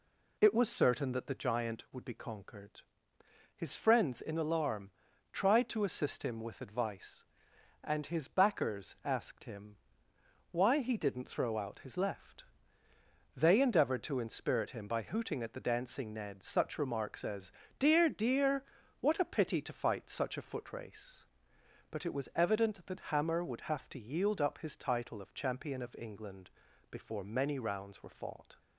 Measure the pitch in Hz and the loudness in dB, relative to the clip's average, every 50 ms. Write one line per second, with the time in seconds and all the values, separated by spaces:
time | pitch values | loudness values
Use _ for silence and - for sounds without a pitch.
0 | _ _ _ _ _ _ _ _ - - - 220 247 - - - 151 127 123 - | _ _ _ _ _ _ _ _ 6 6 8 6 2 2 4 6 6 6 6 4
1 | 147 131 120 127 - - 135 - - 127 117 120 117 117 113 113 - _ - 127 | 0 -2 -2 -2 -2 -4 -6 -2 0 0 0 0 0 -2 -4 -6 -10 _ -12 -10
2 | 98 - 113 - - 127 110 101 95 - - 104 101 101 _ - _ _ _ _ | -8 -8 -10 -8 -8 -8 -8 -8 -10 -12 -14 -14 -14 -14 _ -20 _ _ _ _
3 | _ _ _ _ - _ _ - - _ _ _ 170 147 - - - 220 226 240 | _ _ _ _ -20 _ _ -20 -20 _ _ _ -6 -6 -6 0 6 6 6 6
4 | 190 135 123 - - - 156 165 156 156 165 165 156 135 110 101 98 101 _ _ | 6 2 -2 -4 -6 -4 -2 -2 0 0 0 0 2 0 -2 -4 -6 -12 _ _
5 | _ _ _ _ _ _ - - - 190 214 233 247 - - 220 208 190 - - | _ _ _ _ _ _ -6 2 4 6 6 6 4 2 -2 -2 -2 -2 0 -2
6 | 151 139 - - - 131 113 113 113 113 104 - 120 101 101 120 117 110 101 95 | -2 -2 -2 -2 -4 -4 -4 -2 -6 -6 -6 -8 -12 -4 0 0 0 0 -2 -8
7 | - - - - - _ _ _ _ _ _ - - _ _ _ - - 151 151 | -12 -14 -14 -16 -18 _ _ _ _ _ _ -20 -20 _ _ _ -2 -2 0 0
8 | 147 - 170 165 139 - _ - 190 214 - - 147 117 104 101 95 - - _ | 0 -2 -2 -2 -2 0 _ 6 4 6 4 0 -2 -2 -2 -4 -8 -12 -14 _
9 | _ 143 135 120 - - - _ - 127 104 101 104 107 104 _ _ _ _ _ | _ -2 -2 0 -2 -8 -14 _ -10 -10 -10 -10 -10 -14 -18 _ _ _ _ _
10 | _ _ _ _ _ _ _ _ _ _ - 170 185 226 277 311 240 240 247 185 | _ _ _ _ _ _ _ _ _ _ 0 2 4 4 4 2 2 0 -2 2
11 | - 139 104 123 127 - - - 131 117 110 110 101 101 - - - 135 - 180 | 2 0 0 0 -8 -6 -2 -2 0 0 0 -2 -2 -4 -8 -12 -14 -8 -2 -2
12 | 190 196 135 - - - - - - - _ _ _ _ _ _ _ _ - _ | 0 0 -2 -6 -14 -20 -20 -20 -20 -20 _ _ _ _ _ _ _ _ -20 _
13 | _ _ _ _ _ _ _ 123 151 165 185 240 277 254 208 175 143 117 131 123 | _ _ _ _ _ _ _ 4 6 6 6 6 6 4 6 4 4 4 2 -2
14 | - - 147 127 117 110 - - _ 156 131 117 104 - - 117 104 104 117 113 | -2 -2 -2 -2 -2 -4 -6 -4 _ 0 2 2 0 -2 -4 -8 -4 -2 -2 -2
15 | 104 - 170 226 226 - 156 127 117 113 - 127 104 123 120 120 127 - - - | -2 -2 -4 -4 -2 -2 -4 -4 -4 -6 -6 -4 0 0 0 0 0 -4 -6 -6
16 | 120 110 107 110 104 104 98 98 - - - 180 - - - - 147 131 123 110 | -6 -4 -4 -6 -6 -6 -8 -10 -10 0 0 0 0 0 0 -2 -2 0 0 -2
17 | 107 - - - - 113 104 101 95 - - - - - - _ 269 302 311 339 | -2 -2 -4 -6 -4 -4 -4 -4 -8 -12 -18 -20 -20 -20 -4 _ 4 6 6 6
18 | 339 302 - - 214 240 262 277 285 269 277 269 - - - - _ _ _ _ | 4 4 2 0 0 2 2 4 2 2 2 0 -4 -10 -20 -20 _ _ _ _
19 | - 277 320 - 370 - - - 185 - - 151 - - - - - 123 104 98 | 0 0 2 2 -2 0 2 2 2 2 2 -2 -2 -4 -8 0 0 0 0 0
20 | - - - - 139 - - 147 - - - 131 - - - 101 104 104 - - | -4 -8 -2 -2 -2 -2 -2 -8 -8 -6 -8 -8 -6 -6 -8 -8 -8 -10 -14 -16
21 | - - - - - _ _ _ _ _ _ _ _ _ - - _ _ - 151 | -16 -16 -18 -20 -20 _ _ _ _ _ _ _ _ _ -20 -20 _ _ -8 -4
22 | - 175 147 143 131 - _ - 170 175 214 196 233 220 208 - - - 185 - | -4 -2 -4 -4 -6 -2 _ 2 4 4 4 2 2 0 0 -6 -8 -10 -10 -8
23 | - - 156 147 156 165 165 170 175 156 120 - - - 156 135 - - - 135 | -4 0 0 2 2 2 0 0 0 -2 -6 -6 -2 -4 -4 -4 -4 -10 -12 -12
24 | 107 110 139 175 196 208 214 160 147 143 - - - 151 - _ - - 123 120 | -8 -4 -2 0 0 0 2 2 0 0 0 -4 -8 -8 -8 _ 0 0 0 0
25 | 120 - - 104 98 - _ - - 131 127 131 - 151 135 127 127 120 - - | 0 -4 -8 -10 -10 -10 _ -4 -2 -2 -2 -2 -4 -6 -4 -4 -6 -8 -8 -10
26 | 120 110 104 98 110 101 95 95 92 - _ _ _ _ _ _ _ _ - 120 | -8 -8 -8 -8 -8 -8 -8 -10 -14 -18 _ _ _ _ _ _ _ _ -12 -12
27 | - - 117 104 92 101 113 127 139 147 147 135 113 107 101 98 98 101 101 - | -6 -4 -4 -4 -4 -2 -2 0 0 0 -2 -2 -2 -2 -2 -2 -6 -10 -14 -16
28 | - - - - - 98 - - - _ - _ _ _ _ | -16 -18 -12 -8 -8 -8 -8 -10 -18 _ -20 _ _ _ _